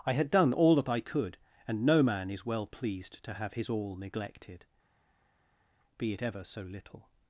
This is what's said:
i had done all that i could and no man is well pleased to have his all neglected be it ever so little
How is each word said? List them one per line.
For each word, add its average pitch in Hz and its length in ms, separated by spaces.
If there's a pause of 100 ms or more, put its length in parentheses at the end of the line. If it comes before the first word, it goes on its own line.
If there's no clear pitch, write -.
i 131 80
had 143 180
done 170 220
all 165 220
that 139 140
i 120 100
could 107 380 (300)
and 110 180
no 156 160
man 98 300
is 98 140
well 113 200
pleased 98 580
to 110 120
have 104 180
his 113 160
all 104 260
neglected 98 720 (1300)
be 110 160
it 95 80
ever 104 240
so - 160
little 92 500 (180)